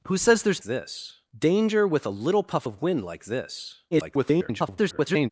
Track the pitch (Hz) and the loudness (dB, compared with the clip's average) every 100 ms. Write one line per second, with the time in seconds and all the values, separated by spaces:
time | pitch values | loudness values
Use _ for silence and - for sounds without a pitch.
0 | - - - 226 214 185 98 123 73 - | -2 2 4 4 4 -2 -4 -6 -6 -16
1 | - - _ 110 151 196 220 214 202 151 | -16 -20 _ 0 2 4 2 2 2 0
2 | 104 98 127 208 190 165 127 101 165 165 | -2 -4 0 0 0 -4 -4 -4 -2 -2
3 | 90 85 - 123 85 - - - _ 160 | -4 -12 -6 -6 -6 -14 -16 -20 _ -2
4 | 156 143 127 160 - 110 160 95 202 - | 0 -2 2 2 0 -2 -4 0 -2 0
5 | 147 160 127 | 0 2 2